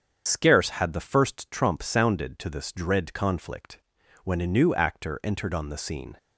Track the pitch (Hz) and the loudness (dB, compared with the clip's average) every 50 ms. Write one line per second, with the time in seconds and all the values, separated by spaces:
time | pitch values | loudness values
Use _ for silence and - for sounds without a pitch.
0 | _ _ _ _ _ - - - - 160 143 95 - - - - 92 85 80 87 | _ _ _ _ _ -6 -4 2 6 8 8 8 6 2 -2 -2 -2 -2 -2 -6
1 | - - - 139 139 - - - - _ - - 131 107 82 - - - - 117 | -8 0 2 2 2 2 -2 -12 -16 _ -4 0 0 0 0 -2 -6 -2 2 2
2 | 113 117 104 78 71 65 67 - - 85 73 71 - - - 92 87 87 95 98 | 4 4 2 0 -4 -8 -8 -8 -8 -6 -6 -6 -10 -10 -8 -6 -2 0 0 0
3 | 82 76 - - 101 98 92 82 - - - - - _ - _ _ _ _ _ | 0 -4 -6 -2 0 0 0 -2 -6 -10 -12 -12 -12 _ -20 _ _ _ _ _
4 | _ _ _ _ _ 92 90 87 87 87 90 117 156 175 - - 85 76 - _ | _ _ _ _ _ -4 -2 -2 0 2 4 4 4 4 4 2 0 0 -2 _
5 | - 82 73 - - 107 101 - - 92 85 82 76 73 73 - - - 82 69 | -8 -8 -8 -6 -4 -4 -4 -4 -4 -4 -4 -4 -4 -6 -8 -10 -8 -8 -8 -8
6 | 62 60 - - _ _ _ | -8 -12 -16 -20 _ _ _